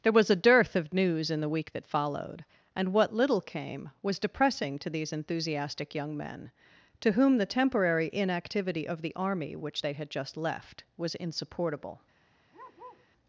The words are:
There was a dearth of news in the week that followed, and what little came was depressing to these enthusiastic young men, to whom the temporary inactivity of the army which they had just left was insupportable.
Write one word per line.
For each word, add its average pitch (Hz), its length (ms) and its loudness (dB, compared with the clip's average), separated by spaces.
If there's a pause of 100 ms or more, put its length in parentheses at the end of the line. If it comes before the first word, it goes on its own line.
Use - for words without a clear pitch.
There 220 80 4
was 220 200 6
a 202 40 8
dearth 233 400 6
of 160 180 0
news 170 360 2
in 156 120 0
the 151 80 -2
week 160 240 -4
that - 140 -10
followed, 147 560 -2 (320)
and 185 160 0
what 208 220 4
little 233 280 2
came 139 500 -10 (100)
was 196 160 -2
depressing 202 640 0
to - 100 -6
these 156 240 -4
enthusiastic 156 800 -4
young 151 240 -6
men, - 320 -10 (520)
to 226 100 4
whom 262 260 6
the 202 80 4
temporary 185 640 2
inactivity 180 760 -2
of 160 140 -4
the 160 140 -6
army 185 400 -4
which 156 280 -6
they 147 120 -2
had 147 160 -8
just - 280 -6
left - 480 -6 (120)
was 170 180 -4
insupportable. 156 840 -6 (1300)